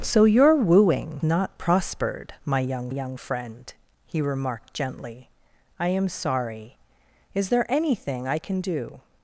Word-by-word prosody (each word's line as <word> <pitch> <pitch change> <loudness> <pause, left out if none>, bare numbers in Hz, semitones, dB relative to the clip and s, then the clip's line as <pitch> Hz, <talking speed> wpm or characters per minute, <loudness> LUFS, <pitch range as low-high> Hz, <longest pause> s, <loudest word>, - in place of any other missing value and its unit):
"So 215 -2 +5
your 260 +9 +8
wooing 175 - +4
not 165 +4 0
prospered, 180 +2 -1
my 135 -2 +1
young 130 -1 -4
young 130 0 -6
friend," 125 -1 -8 0.3
he 160 - -3
remarked 135 -5 -4
gently. 125 -3 -7 0.5
"I 175 - -1
am 190 +1 +1
sorry. 120 -8 -4 0.6
Is 195 -1 -1
there 245 0 +2
anything 240 - -1
I 140 +4 0
can 190 +3 -4
do?" 165 - -5
155 Hz, 135 wpm, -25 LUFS, 130-195 Hz, 0.6 s, your